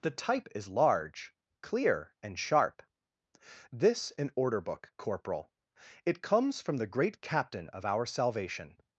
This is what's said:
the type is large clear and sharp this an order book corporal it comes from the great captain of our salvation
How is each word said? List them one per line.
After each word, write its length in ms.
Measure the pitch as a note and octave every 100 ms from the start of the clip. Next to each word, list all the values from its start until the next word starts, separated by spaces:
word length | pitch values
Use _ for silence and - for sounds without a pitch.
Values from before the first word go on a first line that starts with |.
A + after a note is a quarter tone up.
the 80 | D#3+
type 360 | - - C4 -
is 120 | G#2+ G2+
large 680 | G2 D3 F#2+ D#2 - - _ _ _
clear 540 | - A#3 A3+ D#2+ D#2 _
and 180 | G#2 F2+
sharp 420 | - D3+ G#2 - _ _ _ _ _ _ - - -
this 420 | A#2+ F#3+ A#3 -
an 180 | - C#3+
order 280 | - B2+ A2
book 300 | F2 D#2 - -
corporal 560 | - F#2+ - D#2+ - _ _ _ - - -
it 160 | E3
comes 400 | - G#3+ C4+ -
from 160 | - C#3+
the 80 | G#2+
great 340 | A#2+ F#3 -
captain 480 | - D#3 C3 G#2 E2
of 140 | F#2+
our 220 | G2+ G#2 A#2+
salvation 720 | - B2 A2 F#2 - D2+ - _